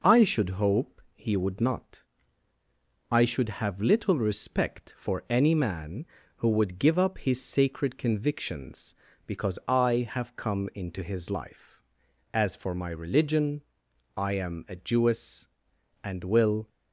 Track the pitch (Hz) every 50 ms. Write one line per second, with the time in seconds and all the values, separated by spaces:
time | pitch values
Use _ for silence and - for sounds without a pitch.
0 | - 180 226 240 220 - - - 98 90 92 95 104 101 98 107 - - _ -
1 | - _ _ _ - 113 104 95 92 98 98 - 113 127 127 - _ _ - -
2 | _ _ _ _ _ _ _ _ _ _ _ _ _ _ _ _ _ _ _ _
3 | _ _ 120 120 120 120 - - 123 107 104 - 113 104 92 98 101 127 202 233
4 | - - 175 139 113 107 101 - - - _ - 143 - _ - _ - - -
5 | - - 95 87 - _ 120 123 143 156 165 156 143 107 87 80 78 76 85 117
6 | 165 _ - - _ _ _ _ - 117 110 107 107 95 90 95 131 151 160 180
7 | 185 185 185 - - 131 127 123 - - - 139 139 135 - - 147 131 - -
8 | - 120 110 101 110 147 147 - - - 87 71 65 60 - - - - - _
9 | _ _ _ _ _ - 101 - - 98 92 - _ - 127 131 127 123 120 123
10 | 123 113 - 123 120 - _ - - 110 101 98 98 98 _ 101 92 85 - 95
11 | 87 85 98 92 85 - 98 82 60 - - - - - - _ _ _ _ _
12 | _ _ _ _ _ _ - 110 107 95 - - - 95 90 92 90 87 85 80
13 | 82 85 98 147 160 143 156 156 151 147 147 147 _ _ _ _ _ _ _ _
14 | _ _ _ 98 98 98 101 95 92 87 85 82 78 - 95 85 _ - 117 120
15 | 117 117 113 - - - - - - _ _ _ _ _ _ _ _ _ _ _
16 | - 101 92 92 87 92 107 117 113 107 107 107 110 _ _ _ _ _